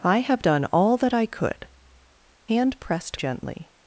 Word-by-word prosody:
I 180 +5 +4
have 255 0 0
done 150 -4 +3
all 200 +9 +4
that 250 -1 +1
I 230 -2 +2
could!" - - -5 0.8
Hand 250 +3 +1
pressed 165 -1 -5
gently. 130 -3 -7
220 Hz, 155 wpm, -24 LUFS, 165-250 Hz, 0.8 s, I